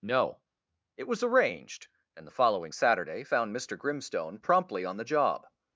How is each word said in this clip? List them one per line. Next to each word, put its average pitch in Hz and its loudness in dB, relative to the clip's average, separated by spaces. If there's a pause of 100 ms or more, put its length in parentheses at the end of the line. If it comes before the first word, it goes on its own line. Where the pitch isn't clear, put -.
No 113 0 (580)
it - -8
was 240 -2
arranged, 170 2 (300)
and 82 -18
the - -18
following 98 2
Saturday 98 0
found 117 0
Mister 110 -6
Grimstone 104 -4
promptly 170 0
on 92 -6
the 117 -8
job. 135 0 (280)